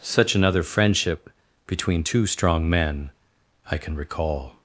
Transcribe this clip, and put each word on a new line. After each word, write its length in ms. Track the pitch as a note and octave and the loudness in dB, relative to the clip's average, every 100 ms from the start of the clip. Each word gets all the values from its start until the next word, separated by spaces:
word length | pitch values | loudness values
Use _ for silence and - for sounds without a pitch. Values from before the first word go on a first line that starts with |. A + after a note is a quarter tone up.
Such 300 | - - A2+ | 0 2 2
another 300 | G2 F#2+ F#2 | 4 2 2
friendship 640 | E2+ - G#2 G2 F2+ D#2 - _ _ _ - | 0 2 2 2 -2 -4 -10 _ _ _ -8
between 360 | F2+ - F2 | -4 -2 -2
two 240 | D#2 A#2+ | 0 0
strong 440 | G#2 - F2+ E2 E2 | 0 0 2 2 2
men 420 | E2+ D#2+ D2 C#2+ _ _ _ _ _ - | 2 0 -4 -10 _ _ _ _ _ -6
I 80 | D#2 | -6
can 180 | - D2+ | -6 -8
recall. 560 | D2 - D#2+ D2 C2 - | -8 -4 -2 -4 -8 -16